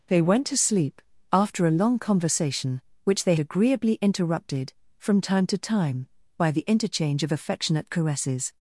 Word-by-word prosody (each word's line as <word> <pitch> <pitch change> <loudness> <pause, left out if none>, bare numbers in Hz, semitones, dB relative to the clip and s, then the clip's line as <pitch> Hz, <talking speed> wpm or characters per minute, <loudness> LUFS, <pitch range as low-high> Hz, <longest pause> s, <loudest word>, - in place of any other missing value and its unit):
They 180 -3 +4
went 200 +11 +3
to 275 - -2
sleep, 180 - +2 0.3
after 190 0 +2
a 165 - +3
long 220 +9 +2
conversation, 155 - 0 0.2
which 195 +1 +2
they 180 -3 +3
agreeably 220 - +1
interrupted, 165 -8 -2 0.2
from 200 -2 +2
time 190 +1 +1
to 205 - -1
time, 160 - -2 0.3
by 165 -3 +2
the 160 +1 -2
interchange 175 -9 0
of 160 - -3
affectionate 160 -1 -2
caresses. 140 -6 -2
175 Hz, 150 wpm, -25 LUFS, 155-205 Hz, 0.3 s, They